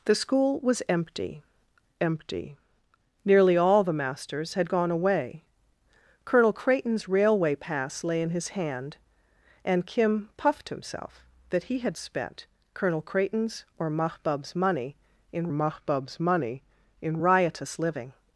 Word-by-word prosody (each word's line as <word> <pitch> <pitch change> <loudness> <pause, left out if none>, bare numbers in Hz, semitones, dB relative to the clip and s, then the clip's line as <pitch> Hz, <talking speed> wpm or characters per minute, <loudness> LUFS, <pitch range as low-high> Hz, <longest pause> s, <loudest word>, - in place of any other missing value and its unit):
The 215 - +5
school 270 +5 +2
was 250 -3 +2
empty 165 -3 -3 0.6
empty; 155 -3 -3 0.7
nearly 195 -3 +8
all 195 +4 +7
the 180 - 0
masters 145 +3 -4
had 180 -2 0
gone 175 -2 +1
away; 170 -4 0 0.8
Colonel 235 -4 +6
Creighton's 230 -4 0
railway 190 -6 +4
pass 145 0 -5
lay 165 -1 0
in 165 - -2
his 170 -1 -3
hand, 150 -6 -6 0.7
and 180 -1 +1
Kim 215 0 +1
puffed 295 -1 0
himself - - -11 0.3
that 180 -1 0
he 255 +7 -3
had 245 - -3
spent - - -8 0.3
Colonel 175 -5 0
Creighton's 220 +7 -2
or 165 -2 -2
Mahbub's 155 -2 -3
money 170 -7 0 0.3
in 170 -1 -4
Mahbub's 150 -2 -3
money 160 -7 0 0.4
in 160 0 -3
riotous 175 -5 +3
living. 145 -6 -4
175 Hz, 125 wpm, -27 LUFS, 155-200 Hz, 0.8 s, nearly